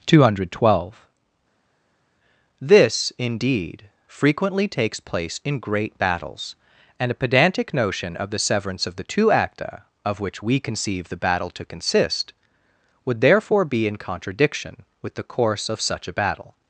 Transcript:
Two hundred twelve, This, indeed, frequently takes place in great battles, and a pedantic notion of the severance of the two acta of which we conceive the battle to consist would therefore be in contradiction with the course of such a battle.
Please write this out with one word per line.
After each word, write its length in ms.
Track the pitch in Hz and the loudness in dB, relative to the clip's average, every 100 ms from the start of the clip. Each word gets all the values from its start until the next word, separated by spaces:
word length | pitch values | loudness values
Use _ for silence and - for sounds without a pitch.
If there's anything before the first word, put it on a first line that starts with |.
| - | 6
Two 160 | 160 | 8
hundred 280 | 123 98 90 | 8 4 -4
twelve, 540 | - 113 92 87 - _ _ _ _ _ _ _ _ _ _ _ _ _ _ _ _ | 2 4 4 0 -16 _ _ _ _ _ _ _ _ _ _ _ _ _ _ _ _
This, 520 | 135 202 120 - - - | 6 8 8 2 -6 -4
indeed, 720 | 123 113 123 120 82 - - _ _ | -4 0 0 0 -2 -10 -20 _ _
frequently 640 | - 143 151 196 190 202 | 0 2 2 -2 -2 -2
takes 320 | - 113 - | -2 -2 -4
place 400 | - 92 85 - | -6 -6 -6 -6
in 160 | 143 139 | -6 -6
great 380 | 104 104 107 _ | -2 -4 -4 _
battles, 580 | 95 87 71 55 - - _ _ _ _ | -2 -2 -6 -12 -14 -16 _ _ _ _
and 120 | 123 | -4
a 40 | 120 | -2
pedantic 580 | 131 131 175 214 233 | 2 4 4 0 -4
notion 420 | 139 104 - 90 82 | -2 -2 -2 -8 -8
of 140 | 101 | -6
the 100 | 104 | -4
severance 460 | - 107 98 92 - | -2 -2 -2 -6 -6
of 100 | 90 | -8
the 80 | |
two 260 | 92 - 220 | -6 0 4
acta 520 | 147 90 - - - _ _ 104 | 4 0 -6 -12 -12 _ _ -6
of 140 | 104 | -4
which 240 | 98 - | -6 -6
we 180 | 107 135 | -2 -2
conceive 500 | - 110 - 92 85 | -2 -6 -4 -6 -6
the 60 | 90 | -4
battle 340 | 95 90 87 | 0 0 -4
to 160 | - - | -10 -14
consist 680 | 85 - 214 117 - - _ _ _ _ _ _ _ - | -8 0 2 2 -2 -8 _ _ _ _ _ _ _ -6
would 160 | 117 | 2
therefore 440 | 127 202 - 208 160 | 4 4 4 0 2
be 220 | 120 107 | 0 0
in 80 | 104 | -4
contradiction 880 | - 90 - 98 147 - 85 - _ _ | -8 -8 -8 0 0 0 -12 -16 _ _
with 120 | 107 | -12
the 100 | - | -10
course 460 | - - 113 104 - | -8 0 0 0 -6
of 100 | 110 | -6
such 280 | - 90 - | -4 -6 -6
a 60 | |
battle. 420 | 90 98 82 - _ | -2 -2 -4 -10 _